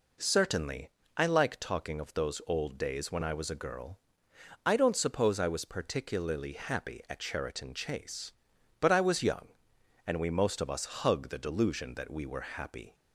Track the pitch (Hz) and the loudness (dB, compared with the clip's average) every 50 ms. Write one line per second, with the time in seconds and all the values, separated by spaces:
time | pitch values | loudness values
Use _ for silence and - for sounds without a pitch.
0 | _ _ _ _ - - - 196 190 - - 90 76 69 67 65 - - _ _ | _ _ _ _ -2 4 4 4 4 4 2 -2 0 -2 -6 -8 -10 -14 _ _
1 | _ _ _ - 165 170 165 160 147 123 - _ - - 98 82 - - 78 76 | _ _ _ 0 2 6 6 6 6 4 0 _ -4 -2 -2 -2 0 -2 -4 -4
2 | 76 - - 85 78 76 76 - - - 85 80 76 73 65 69 73 69 67 69 | -4 -2 0 0 0 0 0 -4 -2 0 0 0 0 -2 -2 -2 -2 -2 -2 -4
3 | 76 - 87 85 82 80 78 76 78 - 80 71 - 67 62 64 62 76 95 _ | -4 -2 -2 -2 0 -2 -2 -2 -4 -6 -6 -6 -6 -8 -8 -8 -10 -10 -12 _
4 | _ _ _ _ _ _ _ - - - - _ _ 165 202 247 269 254 214 - | _ _ _ _ _ _ _ -20 -20 -20 -20 _ _ 2 4 4 4 4 4 2
5 | - 127 - - 117 107 101 98 90 85 82 80 - _ - 90 85 - - 135 | -2 -2 2 4 4 4 4 4 0 0 0 -2 -6 _ -8 -8 -8 -4 -6 -6
6 | - - 107 95 85 82 80 71 69 71 71 - - - 135 98 - - - - | -4 -2 -2 -2 0 0 -2 -2 -4 -8 -8 -8 -6 -4 -4 -4 -4 -6 -12 -12
7 | - - - - - - - 80 67 62 - - - 65 - - - - 143 - | -12 -12 -10 -8 -6 -4 -4 -2 -4 -4 -6 -8 -10 -8 -8 -8 -6 -6 -6 -6
8 | - - - - - - _ _ _ _ _ _ _ _ _ _ - 165 185 185 | -8 -10 -10 -10 -10 -12 _ _ _ _ _ _ _ _ _ _ 4 6 6 6
9 | 185 185 175 - - 101 - - - - _ _ _ _ _ _ _ _ _ _ | 6 4 2 4 2 2 2 0 -8 -18 _ _ _ _ _ _ _ _ _ _
10 | _ - 85 82 82 85 85 90 101 101 - - 82 69 69 - - - - - | _ -4 -2 0 0 2 4 4 4 2 2 -2 -2 -2 -2 -4 -6 -8 -8 0
11 | - 135 95 76 65 67 - - - 76 73 98 117 98 73 - - 64 62 65 | 2 2 2 2 0 -8 -8 -6 -4 -4 2 2 2 2 2 -2 -8 -8 -8 -8
12 | 64 - 73 78 73 65 67 65 - - - - 76 - - 65 53 - _ _ | -8 -6 -6 -6 -6 -4 -6 -6 -6 -8 -8 -8 -8 -8 -8 -12 -14 -14 _ _
13 | _ _ | _ _